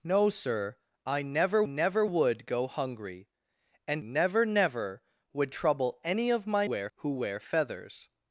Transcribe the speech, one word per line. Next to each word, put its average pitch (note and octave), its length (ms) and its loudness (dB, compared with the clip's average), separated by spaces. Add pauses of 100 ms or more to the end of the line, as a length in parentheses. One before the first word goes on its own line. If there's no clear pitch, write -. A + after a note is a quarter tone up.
No, G3+ 260 4
Sir, A2+ 480 -2 (280)
I C#3+ 180 -2
never F3 420 2
never F3+ 400 0
would C#3 420 2
go B2+ 200 0
hungry. G#2+ 600 -6 (580)
And D3+ 180 -2
never, F3+ 440 2
never B2 560 0 (300)
would C#3+ 180 -2
trouble C3+ 540 0
any A3 260 0
of A3+ 160 0
my G#3 200 0
wear G#2 340 -2
who D3 160 -4
wear G#2+ 260 -2
feathers. G#2+ 720 -4 (220)